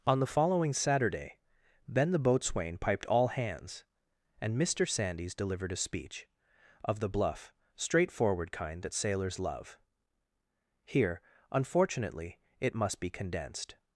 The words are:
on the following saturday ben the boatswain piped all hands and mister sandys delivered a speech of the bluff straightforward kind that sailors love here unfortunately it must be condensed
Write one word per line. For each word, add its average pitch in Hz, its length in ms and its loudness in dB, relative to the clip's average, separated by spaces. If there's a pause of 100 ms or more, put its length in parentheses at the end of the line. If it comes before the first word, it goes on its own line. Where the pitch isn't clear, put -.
on 135 120 4
the 135 60 4
following 160 480 2
saturday 120 640 2 (500)
ben 131 220 2
the 180 80 2
boatswain 123 640 2
piped - 260 0
all 120 220 4
hands 110 560 -6 (580)
and 110 160 0
mister 175 260 2
sandys 90 520 -2
delivered 95 360 -2
a 90 40 -2
speech - 520 -6 (560)
of 107 180 -2
the 107 80 -2
bluff 95 440 -2 (220)
straightforward 101 760 0
kind 82 300 -8
that - 140 -8
sailors 95 420 -2
love 78 400 -6 (1080)
here 92 340 2 (300)
unfortunately 131 880 0 (200)
it - 140 0
must 107 260 -2
be 90 120 -4
condensed 87 640 -8 (200)